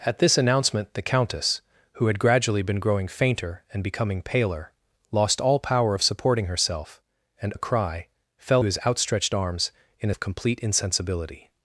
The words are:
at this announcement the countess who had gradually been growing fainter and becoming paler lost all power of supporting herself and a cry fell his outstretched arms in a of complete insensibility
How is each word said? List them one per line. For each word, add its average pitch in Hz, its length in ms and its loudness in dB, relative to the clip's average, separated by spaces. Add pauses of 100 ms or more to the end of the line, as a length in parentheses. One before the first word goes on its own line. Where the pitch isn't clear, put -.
at 123 140 -2
this - 180 4
announcement 127 600 2
the 101 80 -6
countess - 580 0 (320)
who 113 140 0
had 107 100 0
gradually 117 460 2
been 101 160 -2
growing 98 280 0
fainter 101 640 -2
and 98 120 -4
becoming 98 400 -4
paler 92 480 -2 (400)
lost 104 280 2
all 135 200 2
power 120 340 0
of 98 100 0
supporting 113 440 0
herself 85 560 -6 (400)
and 101 100 -4
a - 60 -12
cry 87 500 -2 (300)
fell 127 260 4
his 98 200 0
outstretched - 480 0
arms 92 380 -2 (300)
in 104 100 0
a 98 40 2
of 98 80 0
complete 117 400 -2
insensibility 92 920 -4 (140)